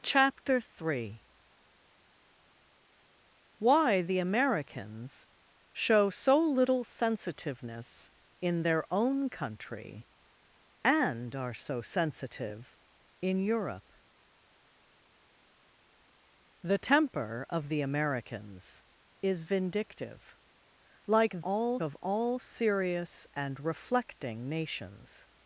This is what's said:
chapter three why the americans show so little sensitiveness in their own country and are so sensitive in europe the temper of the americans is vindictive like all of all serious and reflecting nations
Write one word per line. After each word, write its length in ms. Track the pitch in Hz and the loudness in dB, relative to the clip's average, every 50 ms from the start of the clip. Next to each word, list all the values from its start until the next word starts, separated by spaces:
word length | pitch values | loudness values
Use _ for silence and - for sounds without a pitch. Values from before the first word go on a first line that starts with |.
| - | 0
chapter 560 | - - 269 269 269 - - _ - 262 247 | 4 6 6 6 6 4 -2 _ 2 2 2
three 640 | 226 - - - 165 160 147 123 117 101 110 113 - _ _ _ _ _ _ _ _ _ _ _ _ _ _ _ _ _ _ _ _ _ _ _ _ _ _ _ _ _ _ _ _ _ _ _ _ _ _ _ _ _ _ _ _ _ _ _ | 0 -6 -14 -4 -2 -2 0 0 -4 -6 -8 -14 -18 _ _ _ _ _ _ _ _ _ _ _ _ _ _ _ _ _ _ _ _ _ _ _ _ _ _ _ _ _ _ _ _ _ _ _ _ _ _ _ _ _ _ _ _ _ _ _
why 420 | 208 233 277 320 320 262 202 185 | 4 6 6 6 6 4 4 4
the 180 | 175 170 190 180 | 2 2 0 0
americans 1080 | 180 180 196 233 277 277 220 160 139 - - 120 101 107 107 110 117 131 - - - _ _ _ _ _ _ _ _ _ | 2 2 2 2 2 2 2 0 -2 -4 -8 -10 -10 -8 -10 -10 -10 -10 -12 -14 -18 _ _ _ _ _ _ _ _ _
show 380 | _ - - - 226 214 202 202 | _ -2 2 4 6 6 6 4
so 320 | - - - 269 269 302 | 0 0 4 6 6 6
little 420 | 330 311 277 254 254 262 262 254 | 6 4 4 4 4 4 4 0
sensitiveness 1300 | 233 - - - 233 226 226 - - 185 160 - - 151 131 - - 117 113 117 120 - - - - - _ _ _ _ _ _ | 0 -6 -4 -2 0 0 0 0 -2 -6 -6 -4 -6 -6 -6 -4 -8 -10 -8 -10 -10 -10 -12 -12 -14 -14 _ _ _ _ _ _
in 220 | 180 175 175 170 | -2 0 0 2
their 220 | 160 170 160 160 - - | 2 4 2 2 2 0
own 380 | 180 196 233 262 277 269 277 262 | 0 2 2 2 2 0 -2 -2
country 800 | - - 143 113 107 - - - 117 104 - 98 104 107 117 _ _ _ _ _ _ _ _ _ _ _ _ _ _ _ | -4 -4 -6 -6 -6 -10 -10 -10 -10 -10 -8 -12 -12 -14 -16 _ _ _ _ _ _ _ _ _ _ _ _ _ _ _
and 520 | - 240 294 311 262 180 120 117 123 123 139 | 2 4 4 4 4 2 0 -2 -6 -6 -4
are 180 | 135 131 123 | -4 -4 -4
so 300 | 113 - - - 139 120 | -6 -6 -6 -4 -4 -4
sensitive 960 | 113 - - 185 165 156 - - - - - - 127 101 104 110 123 - - _ _ _ _ _ _ _ _ _ | -4 0 0 2 2 2 0 -4 -8 -8 -6 -6 -6 -6 -6 -10 -14 -18 -20 _ _ _ _ _ _ _ _ _
in 180 | - 185 190 190 | -2 0 0 0
europe 540 | 190 208 226 226 196 139 98 98 _ _ - - _ _ _ _ _ _ _ _ _ _ _ _ _ _ _ _ _ _ _ _ _ _ _ _ _ _ _ _ _ _ _ _ _ _ _ _ _ _ _ _ _ _ _ _ _ _ _ _ _ _ _ _ | 0 0 0 0 -2 -4 -6 -8 _ _ -20 -20 _ _ _ _ _ _ _ _ _ _ _ _ _ _ _ _ _ _ _ _ _ _ _ _ _ _ _ _ _ _ _ _ _ _ _ _ _ _ _ _ _ _ _ _ _ _ _ _ _ _ _ _
the 160 | - 170 196 190 | -2 0 0 0
temper 680 | - - 269 302 311 269 - 156 117 107 113 120 127 - | 4 4 4 4 4 2 0 -4 -4 -2 -4 -8 -6 -4
of 180 | - 165 147 143 | -4 -4 -2 -2
the 140 | 156 147 | -2 0
americans 1000 | 143 135 139 147 151 147 139 120 - - 120 101 107 104 98 92 - - - - _ _ _ _ _ _ _ _ | 0 0 0 0 0 0 0 -2 -4 -6 -10 -10 -10 -12 -14 -12 -10 -10 -10 -12 _ _ _ _ _ _ _ _
is 240 | - 190 190 170 160 | -2 -2 -2 -2 -2
vindictive 920 | - 196 190 185 185 165 208 214 _ - - 131 110 110 - - - - _ _ _ _ _ _ _ _ _ _ _ - _ _ | -2 0 0 0 0 -2 -4 -4 _ -8 -10 -10 -10 -10 -16 -20 -20 -20 _ _ _ _ _ _ _ _ _ _ _ -20 _ _
like 380 | - 214 220 226 214 - 175 | 2 4 4 4 2 0 -4
all 380 | 151 180 196 214 233 240 247 254 | -4 -2 -2 0 0 0 0 -2
of 160 | 165 147 147 - | -2 -4 -6 -6
all 380 | - 190 196 220 233 240 247 254 | -4 -2 0 0 0 -2 -2 -4
serious 880 | - - - - 233 214 202 196 185 180 175 175 175 - - - - - - | -6 -10 -4 0 2 2 2 2 0 0 -2 -2 -4 -6 -10 -12 -14 -10 -6
and 240 | 143 143 135 135 135 | -6 -4 -4 -6 -4
reflecting 880 | 139 160 160 - - - 247 247 240 - - _ - 123 110 113 120 135 | -4 -4 -4 -4 -4 0 0 0 0 -2 -12 _ -6 -6 -6 -6 -6 -4
nations 800 | 156 160 160 - - - 107 92 101 104 - - - - - - _ _ _ | -4 -4 -4 -4 -6 -8 -8 -10 -14 -16 -16 -16 -16 -16 -18 -20 _ _ _